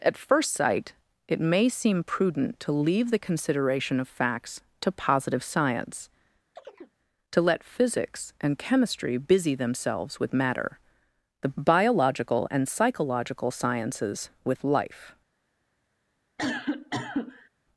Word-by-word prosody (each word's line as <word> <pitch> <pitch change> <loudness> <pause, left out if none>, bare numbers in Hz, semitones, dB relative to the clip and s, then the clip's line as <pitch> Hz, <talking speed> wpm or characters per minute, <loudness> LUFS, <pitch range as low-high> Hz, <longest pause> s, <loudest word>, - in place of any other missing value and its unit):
At - - +3
first 280 +2 +3
sight, - - +1 0.3
it - - 0
may 180 +9 +4
seem 210 -8 +1
prudent 195 +9 -1
to - - -3
leave 170 +12 +2
the 220 - +3
consideration 140 -7 0
of 130 - -4
facts 120 -2 -3 0.2
to 195 - +1
positive 135 -6 +1
science, - - -2 1.2
to 175 - +5
let 170 -1 +3
physics 245 -2 -2
and 145 -1 0
chemistry 240 - +1
busy 145 +2 +3
themselves 125 +2 -3
with - - -3
matter, 130 -2 0 0.6
the 135 - -1
biological 135 - +3
and 135 -1 0
psychological 140 - 0
sciences 120 -3 -3
with 130 +2 -2
life. 140 0 -1
145 Hz, 110 wpm, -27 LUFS, 130-195 Hz, 1.2 s, to